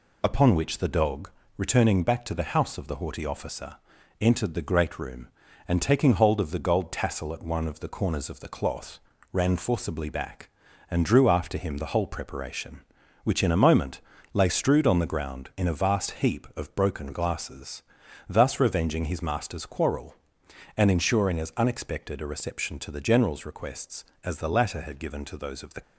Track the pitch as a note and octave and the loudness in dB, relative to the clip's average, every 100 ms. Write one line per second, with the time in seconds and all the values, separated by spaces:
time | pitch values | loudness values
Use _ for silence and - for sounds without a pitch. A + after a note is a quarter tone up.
0 | _ _ G#2 - C#3 E2 D#2+ - F2 E2+ | _ _ -2 6 6 6 2 -2 0 2
1 | D2+ C#2 D2 _ _ - F#2+ B2+ A2+ F#2+ | 0 -2 -12 _ _ -6 2 4 6 4
2 | F2 B2 - - E2 E3 - - D2 C#2+ | 2 0 -2 -6 -2 0 -2 -6 -8 -6
3 | E2 D#2 D2 C#2 - - C2+ - _ _ | -6 -6 -6 -6 -10 -12 -14 -16 _ _
4 | _ _ A2 A#2 G2 E2 D2+ F2 E2 - | _ _ 2 4 0 -4 2 2 2 -2
5 | C#2 B1+ B1 _ _ - - F2+ - C#3 | -10 -10 -16 _ _ -20 -2 0 2 4
6 | D3 F#2+ G#2+ G#2+ D#2+ E2+ F2+ F2 F2+ - | 6 6 4 4 0 -2 2 0 0 -4
7 | F#2+ - D#2 E2 E2 E2 D#2+ D2 - - | -4 -4 -8 -8 -4 -2 -2 -6 -12 -4
8 | F#2+ D#2 C2+ - - - G#2 - - - | -2 -2 -6 -12 -14 -4 -4 -4 -12 -20
9 | _ _ _ F#2+ F2+ F2+ - A#2+ - D#2+ | _ _ _ 0 2 2 0 -2 -4 -6
10 | D#2 D#2 C#2 - - _ _ _ _ F2 | -4 -4 -6 -12 -20 _ _ _ _ 0
11 | D#2+ B2 A#2+ F2 E2 F2 D#2+ C#2+ D2+ A#2 | 6 6 6 4 2 -6 -6 -6 -2 -2
12 | G2 - - C#2 C2 - - C2+ _ _ | -2 -8 -8 -8 -8 -10 -12 -16 _ _
13 | _ _ - F#2 F2+ E2+ C#3 C3+ C#2 - | _ _ -2 0 2 6 6 4 0 -10
14 | _ - _ G2+ F#2+ - - D3 C#3 F2 | _ -20 _ 2 2 2 2 4 4 2
15 | E2 D#2 C#2+ C2 - - F2+ D2+ F#2+ G2 | 2 -4 -6 -10 -14 -4 -2 0 0 0
16 | - - C3 D2 - - D2 - G2 - | -4 -2 -2 -2 -10 -12 -8 0 0 0
17 | C#2+ C2+ E2+ E2+ - C2+ C2 - _ _ | -10 -4 -2 -4 -8 -14 -16 -18 _ _
18 | - - - F#2+ C3 - B2 F2+ D#2+ D#2+ | -20 -20 -2 4 4 4 2 2 0 -2
19 | D#2 F2 D#2+ D2 - E2 - - D#3 D2+ | -4 -4 -4 -6 -8 -12 -10 -2 -2 -2
20 | B1+ _ _ _ _ - - - G2+ F#2 | -10 _ _ _ _ -20 -10 2 4 4
21 | - A#2 G2 E2 D#2+ - B2 A#2+ - D2+ | 2 2 2 0 -4 0 -2 -2 -8 -8
22 | - C#2+ D2 D2+ - - - C#2+ - D2 | -8 -8 -8 -6 -8 -8 -8 -8 -10 -6
23 | D2 A#2+ G2+ C#2+ - - D2 - - - | 2 4 4 -2 -10 -10 -10 -10 -14 -16
24 | - _ - D#2+ D#2+ G2 A#2+ E2 D2 C#2 | -18 _ -8 -4 0 2 0 -2 -10 -10
25 | D2+ D2 C#2+ D2 C#2+ C2+ D2 - _ | -10 -8 -10 -10 -10 -10 -12 -16 _